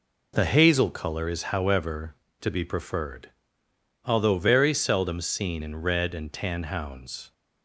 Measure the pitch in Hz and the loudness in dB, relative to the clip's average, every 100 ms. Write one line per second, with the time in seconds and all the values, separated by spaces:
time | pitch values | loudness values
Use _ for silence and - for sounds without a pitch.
0 | _ _ _ - 85 127 160 135 98 - | _ _ _ 0 4 6 6 6 2 0
1 | 82 80 82 87 - 98 95 98 80 78 | -4 -2 -2 -4 -2 0 2 2 0 -6
2 | 80 _ _ _ 110 92 85 90 - 90 | -8 _ _ _ -4 -2 -2 -4 -4 -6
3 | 73 60 - _ _ _ _ _ _ _ | -6 -10 -20 _ _ _ _ _ _ _
4 | - 113 107 92 90 127 147 147 - 98 | 0 2 4 4 4 4 4 0 0 0
5 | 87 85 - - 95 82 76 80 85 87 | 0 -4 -6 -4 -4 -4 -6 -4 0 0
6 | 87 85 78 - 98 87 78 87 73 65 | -2 -4 -8 -6 -6 -4 -4 -6 -6 -12
7 | 64 - - _ _ _ | -14 -16 -16 _ _ _